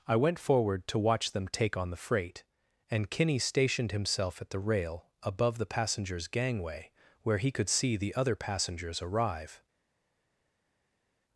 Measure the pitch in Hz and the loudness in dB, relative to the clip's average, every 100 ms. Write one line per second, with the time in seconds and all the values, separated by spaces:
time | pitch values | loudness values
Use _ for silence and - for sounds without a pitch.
0 | - 113 151 175 - 131 107 95 - 113 | 4 4 4 2 4 4 4 0 0 2
1 | 107 113 - 101 95 - 110 95 90 90 | 4 2 0 -4 -4 0 0 0 -4 -6
2 | - 113 90 - _ _ _ _ _ 113 | 0 0 0 -12 _ _ _ _ _ -2
3 | 104 - 165 135 - 139 131 - 117 104 | -2 0 2 2 2 2 2 2 -2 -2
4 | 101 - 92 - - 98 101 107 85 82 | -2 -2 -2 -4 -6 -4 0 0 0 -6
5 | _ _ 107 95 120 117 107 - 113 - | _ _ -8 0 0 0 -4 -2 -2 -2
6 | 92 87 82 117 127 113 82 78 - _ | -4 -6 -4 -2 -2 -2 -4 -8 -14 _
7 | - _ 113 101 131 - 104 - 131 107 | -20 _ 0 2 2 0 0 2 2 0
8 | 101 - 127 107 - 95 - 85 85 82 | 0 0 0 0 -2 -2 -2 -4 -6 -6
9 | 87 104 113 80 78 - _ _ _ _ | -2 0 0 -2 -10 -18 _ _ _ _
10 | _ _ _ _ _ _ _ _ _ _ | _ _ _ _ _ _ _ _ _ _
11 | _ _ _ | _ _ _